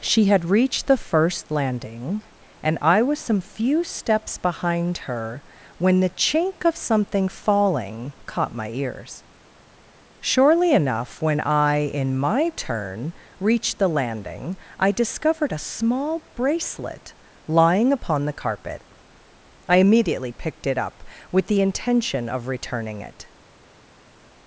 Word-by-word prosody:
She 220 -2 +4
had 195 -4 +4
reached 225 +9 +2
the 270 -1 +6
first 165 -5 0
landing, 135 - -4 0.4
and 155 +1 0
I 175 +9 +5
was 295 +4 0
some 225 -9 0
few 255 - -1
steps 215 -9 -2
behind 175 0 -1
her, 120 +1 -6 0.3
when 185 +1 +4
the 185 0 +3
chink 335 - 0
of 335 -1 +4
something 205 - 0
falling 145 - -1
caught - - -3
my 110 -2 -6
ears. 130 +3 -7 1.0
Surely 320 +6 +5
enough 130 - +1
when 155 -1 +1
I, 150 0 +3
in 140 -2 -1
my 235 - +1
turn, 115 - -5 0.3
reached 220 +4 +1
the 195 - +3
landing 130 - -4 0.2
I 195 +1 +4
discovered 300 - 0
a 155 - -4
small 270 - -2
bracelet 285 +7 -3 0.3
lying 170 - +5
upon 155 - -1
the 150 - -3
carpet. - - -6 0.9
I 180 - +7
immediately 190 - +4
picked 160 +6 -9
it 135 -2 0
up - - -6 0.3
with 190 +1 +3
the 205 -2 +2
intention 195 - 0
of 125 0 -5
returning 115 -5 -6
it. - - -15
180 Hz, 130 wpm, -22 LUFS, 135-230 Hz, 1.0 s, I